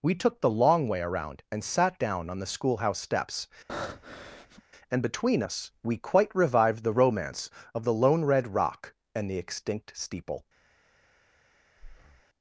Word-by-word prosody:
We 170 +6 +3
took 235 +5 0
the - - +5
long 140 +7 +5
way 90 -5 -1
around 85 0 -5
and 105 -1 -5
sat 185 +1 +2
down 90 -7 -2
on 90 - -6
the 95 - -7
schoolhouse 115 -3 0
steps, - - -3 1.4
and 125 +1 0
between 230 - +1
us - - -5
we 115 0 -1
quite 200 - +3
revived 115 -10 +4
the 115 - +2
romance 125 -5 +2 0.2
of 115 -1 -5
the 120 -1 +2
lone 140 +7 +4
red 130 -6 +3
rock - - -2 0.2
and 105 -3 -4
the 95 - -3
extinct 85 - -6
steeple. - - -7
120 Hz, 145 wpm, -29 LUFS, 105-160 Hz, 1.4 s, the